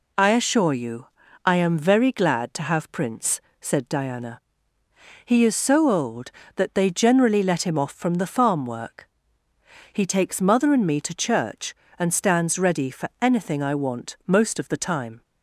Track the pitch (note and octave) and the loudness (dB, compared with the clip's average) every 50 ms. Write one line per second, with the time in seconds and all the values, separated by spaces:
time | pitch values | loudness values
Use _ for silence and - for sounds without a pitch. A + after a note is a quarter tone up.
0 | _ _ _ - G3 G3+ A3 A#3+ - - - A#3+ F#3 D#3+ C#3 B2 A#2+ A#2 A#2 A#2 | _ _ _ 2 2 4 4 2 0 0 2 2 2 2 0 -2 -6 -8 -10 -10
1 | C3 _ _ _ _ _ - - _ F#3 F3+ F3 F3 E3+ E3+ D#3 D3 F3+ G3+ A3 | -14 _ _ _ _ _ -20 -2 _ 2 2 2 2 2 0 0 2 4 4 4
2 | B3 C4 - - F#3+ D#3+ C3 A#2 A#2+ - _ - D#3 D3 E3+ D#3 - _ - - | 4 2 2 2 0 2 2 0 -4 -6 _ -10 -4 -2 -2 -2 -2 _ -6 -6
3 | D#3 A2+ A2+ G2+ - - - - _ _ _ _ - - - D3 B2 _ - C#3 | -6 -6 -6 -6 -6 -6 -6 -6 _ _ _ _ -6 -2 -2 -2 -2 _ -4 -4
4 | C3+ C3 B2 A#2+ A#2+ A#2 A#2 - _ _ _ _ _ _ _ _ _ _ _ _ | -4 -6 -8 -8 -10 -12 -14 -16 _ _ _ _ _ _ _ _ _ _ _ _
5 | - - - - _ - A#3+ A#3+ A#3 A3+ - - - - C4+ D#4 D#4+ C#4+ G#3 E3+ | -20 -20 -20 -20 _ 0 2 4 4 4 2 0 0 2 2 4 4 4 2 2
6 | C#3 A#2 A2+ A#2+ B2 - _ - - - _ - F#3+ - _ G3+ F#3+ G3 F3 - | 0 -4 -6 -10 -14 -14 _ -20 -20 -14 _ -4 -4 -2 _ 0 0 0 0 2
7 | A3+ A3+ B3+ C4 B3+ A3+ G#3 G#3 G3 F#3 F3 E3+ - G3 D#3+ D3 C#3 - - - | 4 4 6 6 4 4 4 2 2 2 0 0 -2 -2 -2 -2 -2 -4 -6 -6
8 | - F3 F3 F3 F#3 E3 - - B3+ A3+ F#3 D3+ C3 B2 A#2 A2+ A2+ - _ - | -4 -2 -2 -2 -4 -4 0 2 2 4 2 0 -4 -6 -8 -8 -10 -12 _ -20
9 | - _ _ _ _ _ _ _ _ _ _ _ _ _ - - - - _ - | -20 _ _ _ _ _ _ _ _ _ _ _ _ _ -20 -20 -20 -8 _ -4
10 | G3+ F3+ - F#3+ F#3 - - - F#3+ F3+ G#3+ B3+ D4+ D4 D4 C4 G#3 E3 D3 D3 | -2 0 0 -2 0 -2 -2 0 2 2 4 4 4 2 2 2 2 0 0 -2
11 | - - E3+ - - - A#3+ F3+ A#2+ G#2 - _ - - - _ _ _ _ - | -4 -8 -8 -6 -4 -2 0 0 -2 -4 -8 _ -14 -14 -14 _ _ _ _ -4
12 | F3 F3 - - - G3+ F3 E3+ E3+ E3 - - F#3 F3+ E3+ D#3 C3+ C3 - - | -2 -2 -2 0 0 2 2 2 0 -2 -2 0 0 0 0 0 -4 -6 -6 -10
13 | - - _ _ A#3+ B3+ B3+ A3 - - D#3 C#3+ C#3+ C#3 D3 C#3+ C#3 C3 A#2+ A#2+ | -12 -12 _ _ 0 0 0 0 0 -4 -4 -2 -2 -2 -2 -2 -4 -4 -6 -6
14 | - - - _ _ - F3+ G#3 A3+ - - - C#3+ _ D#3 - - - F3 C#3+ | -10 -14 -18 _ _ 0 2 2 2 0 -4 -8 -4 _ -6 -6 -4 -4 -4 -4
15 | B2 A2+ A2+ A#2 _ _ _ _ | -6 -8 -14 -18 _ _ _ _